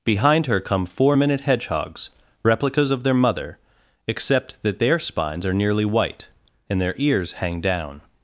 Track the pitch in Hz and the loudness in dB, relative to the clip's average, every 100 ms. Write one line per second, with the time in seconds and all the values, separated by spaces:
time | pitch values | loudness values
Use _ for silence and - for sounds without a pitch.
0 | - 104 139 156 143 101 - 98 90 - | 0 2 2 2 2 -2 0 -2 -2 0
1 | 135 139 143 139 143 123 - 78 82 - | 2 4 2 0 0 -2 0 -4 -4 -10
2 | - _ _ _ 113 113 139 139 143 131 | -16 _ _ _ 2 2 2 2 0 0
3 | 131 127 127 85 71 - _ _ _ _ | 2 4 2 0 -8 -14 _ _ _ _
4 | - 110 - 135 - - 107 98 120 165 | -8 -6 0 0 0 -4 -4 0 2 2
5 | - - 78 80 95 95 104 107 107 110 | -2 -4 -4 -2 -2 0 2 0 2 0
6 | 90 - - _ _ _ _ 98 92 - | 0 -6 -20 _ _ _ _ -2 -2 0
7 | 143 110 87 - 87 87 92 90 73 71 | 0 0 -2 -6 -4 -2 -2 -2 -6 -12
8 | _ _ | _ _